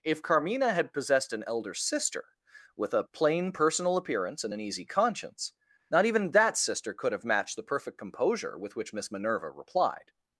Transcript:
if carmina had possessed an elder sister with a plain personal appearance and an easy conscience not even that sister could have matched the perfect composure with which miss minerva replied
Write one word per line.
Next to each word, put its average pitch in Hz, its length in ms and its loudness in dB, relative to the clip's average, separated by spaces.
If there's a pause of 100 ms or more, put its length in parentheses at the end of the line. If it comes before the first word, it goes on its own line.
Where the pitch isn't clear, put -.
if 156 180 0
carmina 202 520 2
had 170 200 0
possessed 135 380 2
an 107 140 -6
elder 110 280 -4
sister - 520 -2 (500)
with - 180 -2
a 107 100 2
plain 165 500 2
personal 180 460 2
appearance 113 480 -2
and 104 100 -4
an 104 80 -6
easy 95 240 -8
conscience - 680 -2 (380)
not 175 140 4
even 214 280 2
that 214 260 6
sister - 340 -2
could 117 200 -2
have 101 120 -6
matched 107 320 0
the 110 60 -8
perfect - 360 -6
composure 127 600 -2
with 98 180 -8
which 110 160 -6
miss 104 180 -6
minerva 101 400 -2
replied 95 600 -2 (280)